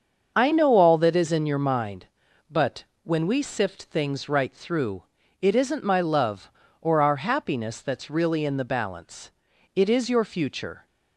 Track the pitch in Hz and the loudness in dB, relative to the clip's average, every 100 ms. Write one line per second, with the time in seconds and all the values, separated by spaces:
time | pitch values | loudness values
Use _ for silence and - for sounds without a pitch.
0 | _ _ _ 208 262 320 294 220 170 160 | _ _ _ 0 2 4 4 6 6 6
1 | 165 170 156 160 151 143 143 127 107 95 | 4 2 0 0 0 0 0 -2 -4 -10
2 | - _ _ _ _ 151 127 - _ _ | -18 _ _ _ _ -2 -2 -2 _ _
3 | - 160 165 269 269 - 196 - - 165 | -4 -2 0 -2 -4 -4 -4 -4 -8 -4
4 | 143 139 - 147 127 _ - 165 120 95 | -4 -6 -2 -2 -2 _ -6 -2 -2 -6
5 | _ _ _ _ 190 226 262 302 202 185 | _ _ _ _ 0 2 -2 -4 0 0
6 | 170 151 117 101 - _ _ _ 165 156 | 2 0 0 -4 -16 _ _ _ -2 2
7 | 147 143 180 277 - 131 110 - - 127 | 2 0 -2 -4 -2 -4 -4 -6 -8 -8
8 | - 151 170 160 147 139 127 127 104 87 | -6 -2 0 0 -2 -4 -2 -4 -4 -8
9 | 85 - - _ _ _ _ - 196 247 | -16 -20 -20 _ _ _ _ -2 2 2
10 | 240 240 214 180 135 - 92 80 _ _ | 0 -2 -2 -4 -4 -4 -10 -12 _ _
11 | _ | _